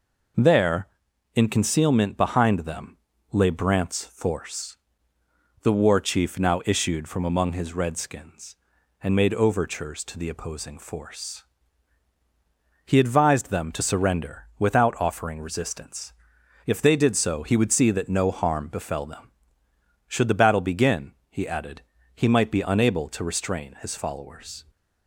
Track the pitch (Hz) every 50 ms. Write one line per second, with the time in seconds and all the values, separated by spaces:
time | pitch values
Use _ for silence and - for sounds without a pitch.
0 | _ _ _ _ _ _ _ - 120 160 175 123 92 85 82 90 101 _ _ _
1 | _ _ _ _ _ _ _ 120 113 110 - 110 104 - - 151 156 156 135 113
2 | 104 98 95 - - - - 127 117 113 104 85 78 82 82 78 73 - - _
3 | _ _ _ _ _ _ - 101 98 92 85 80 90 92 98 95 85 - - -
4 | - - _ - - 92 78 71 - - - - - - - _ _ _ _ _
5 | _ _ _ _ _ _ _ _ _ _ _ _ _ 117 107 101 104 107 101 95
6 | - - - 98 90 85 - - 95 90 87 90 - - 98 - - 92 85 78
7 | 82 - - 95 87 85 87 90 90 90 85 87 85 85 82 90 90 85 80 -
8 | - - - 76 78 82 _ _ - - - _ _ _ _ _ _ _ _ _
9 | - 95 98 101 101 101 107 107 110 110 101 98 82 - - - 85 76 73 -
10 | - - - 85 85 80 76 - - 82 78 76 - 76 73 82 - - - 80
11 | 76 - - - - - - - _ _ _ _ _ _ _ _ _ _ _ _
12 | _ _ _ _ _ _ _ _ _ _ _ _ _ _ _ _ _ - - 135
13 | 127 120 117 147 151 151 143 131 - - 98 87 80 80 - - - - 104 92
14 | 95 95 90 85 - - - - - - _ _ 104 101 - 123 120 117 - -
15 | 87 85 - - - 82 80 78 78 80 - 90 82 - - - - - - -
16 | - - _ _ _ _ _ _ _ _ _ _ _ - 107 - - 143 156 139
17 | 147 131 101 - - 92 80 76 - - 120 110 113 113 - - 139 113 101 95
18 | - - 92 95 95 95 92 - - 85 78 76 76 82 - 95 - - - 73
19 | 73 76 76 - - _ _ _ _ _ _ _ _ _ _ _ _ _ _ _
20 | _ _ - - 127 113 110 90 113 110 104 98 90 95 90 90 123 135 104 78
21 | 69 67 _ _ _ _ _ - 92 - 82 76 71 71 71 - _ _ _ _
22 | _ _ _ - - 113 117 117 110 - - 95 85 90 98 101 117 123 98 82
23 | 73 67 - - 90 85 - - - - 95 80 71 67 67 - - - - -
24 | - 78 71 71 71 - - - - - - - - _ _ _ _ _ _ _
25 | _